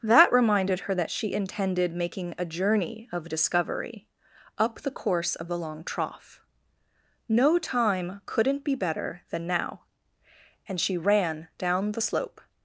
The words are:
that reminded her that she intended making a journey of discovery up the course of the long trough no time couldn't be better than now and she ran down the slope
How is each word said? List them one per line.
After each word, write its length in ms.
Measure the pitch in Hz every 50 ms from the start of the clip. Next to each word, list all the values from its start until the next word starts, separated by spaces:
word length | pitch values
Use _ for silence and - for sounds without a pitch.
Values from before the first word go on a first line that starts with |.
| -
that 280 | 214 220 269 349 -
reminded 500 | - 247 240 220 208 196 190 180 185 -
her 140 | - - 190
that 160 | 180 165 -
she 220 | - - - - -
intended 600 | 214 196 185 - - 196 190 185 180 180 170 165
making 400 | 175 175 175 - 196 180 175 170
a 80 | - 180
journey 600 | 165 160 170 185 202 220 214 180 156 - - - -
of 180 | - 175 156
discovery 800 | 165 165 - - - - 180 160 - - - - - - 190 _ _ _ _ _ _ _ - - - _
up 220 | - 214 233 226 -
the 120 | - 269
course 440 | - - - 214 180 170 165 - -
of 120 | - 175
the 100 | 165 175
long 260 | 175 170 156 156 156 170
trough 560 | - - - 160 - - - - - - - _ _ _ _ _ _ _ _ _ _ _ _ _ _ _ _ _
no 300 | - 220 226 254 302 339
time 640 | 349 339 - - 247 233 214 190 185 180 175 190 196 _
couldn't 380 | - - - 220 262 277 277 -
be 120 | 294 269
better 460 | - 190 170 156 - - 139 - 175 _ _
than 160 | - 170 170
now 360 | 170 180 - - - - - _ _ _ _ _ _ _ _ _ _ - - - _ _ _ _
and 120 | - 190 175
she 180 | - - 185
ran 500 | 175 156 196 208 208 185 165 156 156 165 - _ -
down 340 | 180 180 180 190 202 208
the 100 | 208 -
slope 420 | - - - 160 - - _ - - _ _ _